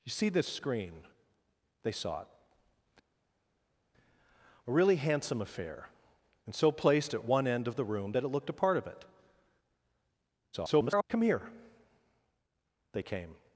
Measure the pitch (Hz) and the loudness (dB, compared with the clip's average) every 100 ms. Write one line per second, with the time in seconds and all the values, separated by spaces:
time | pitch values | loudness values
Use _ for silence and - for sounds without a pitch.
0 | - - 214 180 - - 143 117 90 82 | -10 -2 2 2 0 -4 -4 -4 -4 -12
1 | - _ _ _ _ _ _ _ 117 - | -20 _ _ _ _ _ _ _ -6 -4
2 | 98 78 - - _ _ _ _ _ _ | -6 -6 -10 -20 _ _ _ _ _ _
3 | _ _ _ _ _ _ _ _ _ _ | _ _ _ _ _ _ _ _ _ _
4 | _ _ _ _ - - - 139 190 175 | _ _ _ _ -20 -16 -2 2 4 4
5 | 147 147 - 120 101 - 82 67 - _ | 2 0 0 -4 -4 -6 -8 -10 -16 _
6 | _ _ _ _ - - 156 147 156 147 | _ _ _ _ -12 2 2 6 4 4
7 | 147 113 113 131 131 120 120 117 107 104 | 2 -6 2 2 2 0 -2 -2 -2 -2
8 | 98 123 131 143 - - 190 170 87 - | 0 -2 0 -4 -4 0 2 2 -4 -16
9 | - _ _ _ _ _ _ _ _ _ | -20 _ _ _ _ _ _ _ _ _
10 | _ _ _ _ _ - 82 151 123 202 | _ _ _ _ _ -8 2 4 4 0
11 | - 226 226 135 - - - - _ _ | 0 2 2 0 -4 -18 -20 -20 _ _
12 | _ _ _ _ _ _ _ _ _ 101 | _ _ _ _ _ _ _ _ _ -8
13 | - 98 82 - _ | -6 -8 -8 -18 _